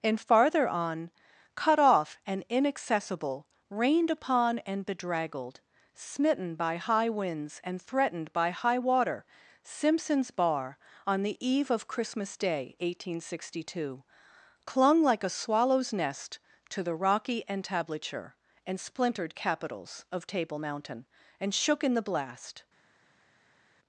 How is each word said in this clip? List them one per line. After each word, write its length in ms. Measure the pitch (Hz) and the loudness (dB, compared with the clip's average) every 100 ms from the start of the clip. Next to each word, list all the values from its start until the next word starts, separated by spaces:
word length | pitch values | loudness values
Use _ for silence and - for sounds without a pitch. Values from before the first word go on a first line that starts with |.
And 160 | 220 220 | 2 0
farther 480 | - 226 277 311 254 | 6 6 8 4 2
on, 440 | 170 165 160 165 _ _ - _ | 0 -2 -4 -8 _ _ -20 _
cut 240 | - 311 302 | -2 4 6
off 380 | 285 175 151 - | 8 8 4 -10
and 180 | - 196 - | -6 -6 0
inaccessible, 960 | 247 285 277 - 214 - 175 143 135 - _ _ | 2 2 -2 0 0 0 -4 -4 -4 -10 _ _
rained 420 | 202 247 320 330 | 0 2 4 2
upon 480 | 311 - 254 233 233 | -2 0 2 2 0
and 260 | - 196 | -4 -6
bedraggled, 760 | 196 185 180 165 160 143 123 - _ _ _ | -4 -6 -2 -2 -2 -6 -10 -14 _ _ _
smitten 640 | - - - 302 277 180 | -20 -12 0 0 0 -4
by 220 | 160 165 170 | -2 -2 -2
high 320 | 202 220 233 | 0 2 2
winds 500 | 214 190 156 147 - | -2 -4 -4 -8 -10
and 180 | 180 180 | -8 -8
threatened 500 | - 262 269 170 156 | -4 0 0 -2 -4
by 200 | 175 170 | -2 -2
high 280 | 180 240 247 | 0 0 0
water, 460 | 247 254 214 117 _ - - _ | 2 2 2 -2 _ -20 -20 _
Simpson's 680 | - - 294 320 - 285 254 | -18 0 2 2 2 0 0
Bar, 460 | - 175 147 131 139 - - - | 0 2 2 -4 -12 -20 -8 -2
on 160 | 196 | 0
the 140 | 202 - | 0 -2
eve 260 | 254 262 285 | 0 0 2
of 160 | 226 - | -2 -2
Christmas 500 | - 220 226 196 - | -6 -4 -6 -8 -2
day, 400 | 190 151 127 - | -2 0 -4 -4
eighteen 420 | 175 175 190 165 | -4 -4 -6 -6
sixty 460 | - 165 - 165 156 | -6 -10 -8 -10 -8
two, 360 | 180 147 131 _ _ - - - _ - | -6 -6 -6 _ _ -20 -20 -20 _ -4
clung 360 | 262 269 330 | 4 6 8
like 200 | 302 220 | 6 2
a 80 | 185 | 0
swallow's 600 | - - 214 254 262 254 | -4 0 2 4 2 2
nest 440 | 202 147 139 - - _ _ _ | -2 -2 -4 -14 -18 _ _ _
to 140 | - | -6
the 120 | 175 | -4
rocky 480 | 165 190 208 - 233 - | 0 2 2 0 -4 -2
entablature 840 | 196 - 185 160 151 - 127 85 _ _ _ - | -6 -2 -4 -2 -6 -6 -8 -10 _ _ _ -8
and 120 | 190 | -8
splintered 560 | - - 247 233 165 | -8 -2 0 0 -8
capitals 680 | - 196 165 151 107 90 - - | -4 -4 -2 -6 -10 -12 -16 -8
of 160 | 180 - | -8 -4
Table 320 | 190 160 151 | -6 -4 -6
Mountain, 480 | 151 147 147 117 131 _ _ _ | -6 -8 -8 -14 -14 _ _ _
and 140 | 196 | -4
shook 280 | - - 294 | -2 0 0
in 120 | 277 | 2
the 80 | 240 | 0
blast. 640 | 208 170 131 123 - - _ _ _ _ _ _ _ _ _ _ _ _ | 0 -4 -4 -12 -18 -20 _ _ _ _ _ _ _ _ _ _ _ _